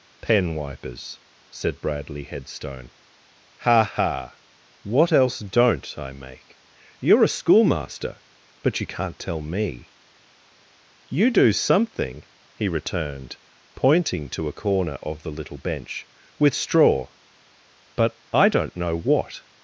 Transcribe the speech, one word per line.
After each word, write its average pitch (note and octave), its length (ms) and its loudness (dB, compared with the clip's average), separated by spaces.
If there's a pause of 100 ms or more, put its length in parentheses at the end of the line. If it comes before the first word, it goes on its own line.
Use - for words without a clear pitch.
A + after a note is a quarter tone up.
(180)
'Pen F#2 360 2
wipers,' C#2 640 -8 (320)
said D#2+ 280 -4
Bradley D2 440 -6
Headstone. C2+ 680 -12 (680)
'Ha! A#2 260 4
ha! D2 560 -4 (420)
What C3+ 300 2
else C3 300 2
don't G#2 540 2
I C2+ 160 -8
make? C2+ 480 -16 (400)
You're F#3+ 240 4
a F#3 40 4
schoolmaster, C3+ 960 0 (400)
but C3 160 0
you G2+ 80 -4
can't - 320 -6
tell E2 240 -4
me.' D#2+ 500 -4 (1120)
'You F#3+ 240 2
do D3 220 6
something,' D#2 760 -2 (280)
he G#2 160 -2
returned, D2+ 640 -4 (400)
pointing C3 540 0
to D#2+ 180 -4
a D2 60 -6
corner F#2+ 480 0
of D2+ 200 -6
the D#2 100 -8
little D2+ 260 -10
bench, D2+ 500 -6 (300)
'with D3 160 4
straw; F#2+ 580 2 (840)
but A2+ 280 0 (100)
I D3+ 160 4
don't F#2+ 300 0
know E2+ 180 0
what. - 460 -2 (220)